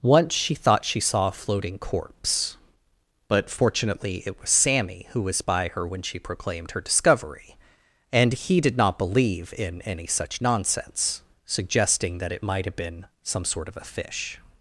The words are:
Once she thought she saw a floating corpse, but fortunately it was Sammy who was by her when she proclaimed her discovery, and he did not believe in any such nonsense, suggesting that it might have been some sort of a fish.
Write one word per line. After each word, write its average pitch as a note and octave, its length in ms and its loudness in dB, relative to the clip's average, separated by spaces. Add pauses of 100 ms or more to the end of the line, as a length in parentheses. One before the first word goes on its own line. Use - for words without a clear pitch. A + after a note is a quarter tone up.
Once D3+ 320 6
she - 220 -2
thought - 280 4
she - 160 -4
saw G2 280 2
a F#2+ 40 0
floating F#2+ 460 -4
corpse, - 800 -4 (720)
but G2+ 220 2
fortunately G#2 760 -2
it - 140 -8
was - 100 -8
Sammy G2 640 2
who A#2+ 100 -2
was F#2+ 200 -2
by F2+ 280 0
her F2 180 -6
when F#2 160 -6
she - 160 -8
proclaimed E2+ 540 -8
her A#2 80 -4
discovery, - 760 2 (560)
and A#2+ 200 6
he - 280 2
did C3 180 2
not G2+ 200 4
believe F#2+ 600 0
in F2 240 -6
any E2+ 240 -6
such - 340 -4
nonsense, - 800 -2 (220)
suggesting F#2+ 760 0
that F2 140 -4
it F2+ 140 -6
might F#2+ 220 -2
have F2+ 100 -6
been E2+ 320 -8 (160)
some F#2 200 -4
sort D#2+ 240 -4
of - 80 -12
a - 60 -12
fish. - 580 -8 (220)